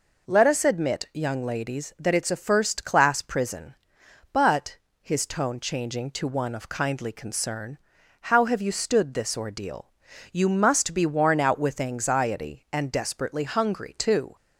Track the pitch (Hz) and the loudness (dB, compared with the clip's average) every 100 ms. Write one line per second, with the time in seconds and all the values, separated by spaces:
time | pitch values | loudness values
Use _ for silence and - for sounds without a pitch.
0 | _ _ - 190 247 302 302 175 147 - | _ _ 2 6 6 6 2 2 -2 -2
1 | - 151 151 135 123 120 113 131 147 - | -6 -4 -4 -2 -2 -4 -4 -8 -10 -4
2 | 165 170 - 180 - 208 214 - - 165 | 0 0 0 -6 2 2 2 -6 2 6
3 | 143 143 - 139 123 87 78 - _ _ | 6 2 -4 -2 -2 -6 -14 -20 _ _
4 | _ - _ 277 269 147 - - _ _ | _ -20 _ 4 4 4 -2 -18 _ _
5 | - 147 - - 131 120 - 135 120 120 | -2 -2 -2 -4 -4 -4 -6 -6 -4 -6
6 | 131 - 143 131 123 117 - - 139 135 | -6 -6 -4 -2 -4 -6 -10 -2 -2 -2
7 | 117 - 110 - - 110 110 143 _ _ | -6 -8 -8 -6 -6 -6 -10 -14 _ _
8 | _ _ - 233 233 233 196 - - 233 | _ _ 2 4 4 0 -2 -4 0 0
9 | 151 127 110 - 110 107 95 64 - _ | 2 -4 -6 -6 -8 -8 -10 -10 -16 _
10 | _ - - 175 190 190 214 285 - 170 | _ -20 -8 0 2 4 4 2 0 0
11 | 165 151 156 156 135 139 147 - 127 123 | 0 2 2 4 2 2 -2 -2 -6 -4
12 | 120 131 123 104 76 73 _ 147 143 127 | 0 0 0 -2 -8 -12 _ -4 -2 -4
13 | 113 - 131 147 139 220 220 196 - - | -4 -6 -6 -4 -2 0 0 -2 -10 -4
14 | - 202 123 - _ | 0 2 0 -16 _